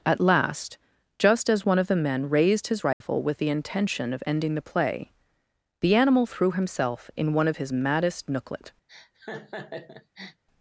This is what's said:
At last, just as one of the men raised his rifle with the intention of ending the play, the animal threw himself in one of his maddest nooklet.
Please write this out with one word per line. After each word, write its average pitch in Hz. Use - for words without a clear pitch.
At 156
last, -
just 220
as 214
one 185
of 185
the 196
men 143
raised 170
his -
rifle 139
with 147
the 151
intention 147
of 131
ending 156
the 151
play, -
the 185
animal 254
threw 185
himself 147
in 156
one 156
of 156
his 135
maddest 147
nooklet. -